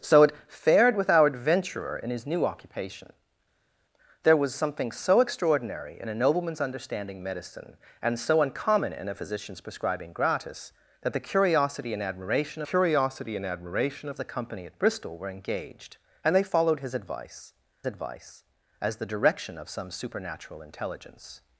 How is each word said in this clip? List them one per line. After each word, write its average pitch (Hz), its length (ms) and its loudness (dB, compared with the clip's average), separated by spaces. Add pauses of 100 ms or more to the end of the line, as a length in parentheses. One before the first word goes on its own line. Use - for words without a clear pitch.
So 151 220 10
it 147 100 6 (140)
fared 208 480 4
with 196 160 0
our 160 160 8
adventurer 123 720 -2
in 117 100 -6
his 120 160 -4
new 160 180 -2
occupation. - 680 -8 (1080)
There 160 160 8
was 139 160 0
something 143 360 -2
so 185 300 4
extraordinary 120 800 0
in - 80 -6
a 107 60 -4
nobleman's 156 480 0
understanding 104 600 -6
medicine, 90 540 -8 (240)
and 117 180 0
so 160 220 2
uncommon 139 540 0
in 90 140 -8
a 101 60 -6
physician's 98 460 -8
prescribing 87 540 -6
gratis, 139 580 -4 (300)
that 127 100 -2
the 131 140 -4
curiosity 151 680 2
and 104 100 -4
admiration 98 640 -2
curiosity 139 720 0
and 98 100 -4
admiration 92 640 -2
of 135 80 -8
the 131 80 -6
company 113 400 -6
at - 140 -16
Bristol 107 380 0
were 92 120 -6
engaged, 95 680 -8 (280)
and 165 100 4
they 190 80 6
followed 165 380 2
his 131 140 -6
advice 76 580 -8 (340)
advice, 85 560 -8 (380)
as 107 160 -2
the 110 80 -6
direction 104 520 0
of 76 120 -10
some 92 200 -8
supernatural 87 720 -10
intelligence. - 800 -10 (180)